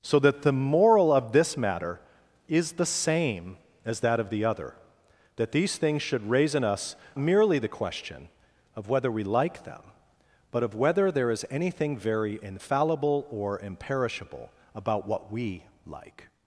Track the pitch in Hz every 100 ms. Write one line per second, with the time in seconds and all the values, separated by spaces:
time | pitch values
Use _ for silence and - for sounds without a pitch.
0 | - 147 143 139 147 135 135 156 220 220
1 | 165 139 117 139 165 - 107 85 85 87
2 | - _ _ _ - 160 160 - 170 -
3 | - 160 156 95 87 92 _ _ 113 113
4 | 117 117 101 107 110 110 65 - - _
5 | _ _ _ - 113 147 190 - 156 147
6 | - 127 104 127 151 143 113 101 - -
7 | - - 147 196 214 147 110 - 95 -
8 | - 69 - _ _ _ _ - 104 135
9 | 127 110 98 113 165 - - - - _
10 | _ _ _ _ _ 120 120 110 139 175
11 | 196 147 120 113 - 139 180 - 151 131
12 | 107 110 107 107 101 95 - 139 156 156
13 | 147 143 139 107 101 101 101 90 - 135
14 | 117 - - 64 60 _ _ 110 104 104
15 | 98 110 - 110 117 90 - _ - 69
16 | - - - _